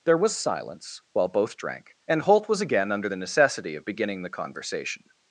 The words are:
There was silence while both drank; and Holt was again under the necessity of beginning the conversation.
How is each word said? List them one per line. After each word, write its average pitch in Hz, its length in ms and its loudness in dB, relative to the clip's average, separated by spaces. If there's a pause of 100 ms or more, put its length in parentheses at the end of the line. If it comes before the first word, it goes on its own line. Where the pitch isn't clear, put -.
There 165 140 6
was 202 180 2
silence - 680 -6 (100)
while 92 140 2
both 104 300 0
drank; - 380 -10 (120)
and 160 160 0
Holt 208 260 4
was 208 100 2
again 110 320 2
under 101 160 -2
the 98 120 -2
necessity 92 580 2
of 73 100 -12
beginning 104 380 -4
the 90 80 -8
conversation. 78 760 -8 (260)